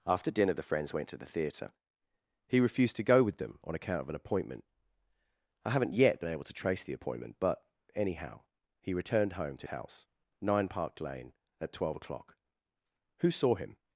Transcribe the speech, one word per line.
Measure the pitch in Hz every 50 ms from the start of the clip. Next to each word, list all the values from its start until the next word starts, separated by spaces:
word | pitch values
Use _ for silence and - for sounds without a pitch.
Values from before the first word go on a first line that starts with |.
| _
After | 85 90 92 - -
dinner | 110 107 101 95 82
the | 76 78
friends | - 80 76 76 73 -
went | 78 73 -
to | -
the | - -
theatre. | - - 85 80 73 - - - - _ _ _ _ _ _ _ _ _ _ _ _ _ _ _
He | _ - 127
refused | 123 117 - - 127 117 -
to | - 107
go | 120 123 131 127
with | 104 -
them | - - 53 - - -
on | - 82
account | 80 - 104 92 78
of | 65 69
an | 78
appointment. | 78 _ - 107 92 62 55 64 53 - _ _ _ _ _ _ _ _ _ _ _ _ _ _ _ _ _ _ _ _
I | 110
haven't | 120 139 123 - 87
yet | 110 131 120 76 -
been | - 82
able | 80 73 73
to | - -
trace | - - 95 95 95 -
the | - 67
appointment, | 62 - 69 62 58 58 57 - _
but | 92 90 76 - _ _ _ _ _ _ _
anyhow, | - 104 95 85 78 80 64 - - _ _ _ _ _ _ _ _
he | _ 98 92
returned | 87 90 - 117 110 104 98 87
home | 90 80 71 67
to | - -
house, | - - 64 - - - - - _ _ _ _ _ _ _
nine | 98 101 101 104 98 92
Park | - 95 82 - _ -
Lane, | 80 71 67 64 62 64 _ _ _ _ _ _
at | 82 78 -
twelve | - 90 80 76
o'clock." | 78 - - 69 - - - _ _ _ _ _ _ _ _ _ _ _ _ _ _ _ _ _ _
"Who | - 175
saw | 165 - - 123 113
him?" | 98 87 101 107 _ _ _ _